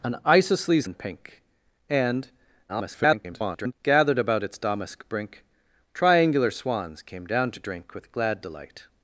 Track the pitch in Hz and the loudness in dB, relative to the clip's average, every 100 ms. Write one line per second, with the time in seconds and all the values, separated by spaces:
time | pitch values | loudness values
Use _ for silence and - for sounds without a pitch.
0 | 123 - 147 175 185 190 - 160 104 87 | -6 -2 6 6 6 -2 2 0 0 -8
1 | 101 85 - - _ _ _ _ _ 143 | -12 -12 -20 -20 _ _ _ _ _ -2
2 | 123 127 - _ _ _ _ 117 98 - | 0 -2 -6 _ _ _ _ -8 -8 0
3 | 147 113 90 87 104 85 107 - - 143 | 2 2 -4 -6 -6 -4 -8 -4 2 4
4 | 147 123 113 110 101 - 110 104 92 - | 4 2 0 -2 -2 -6 -4 -4 -6 -12
5 | - 107 107 - _ _ _ _ _ - | -10 -8 -8 -16 _ _ _ _ _ 0
6 | 180 175 165 143 120 - 131 113 85 78 | 4 6 6 4 2 0 -4 -4 -6 -14
7 | - 92 90 117 127 120 104 90 - 92 | -16 -16 -4 -2 -2 -6 -10 -10 -12 -18
8 | _ 123 113 101 92 78 71 - - _ | _ -4 -4 -4 -10 -14 -16 -20 -20 _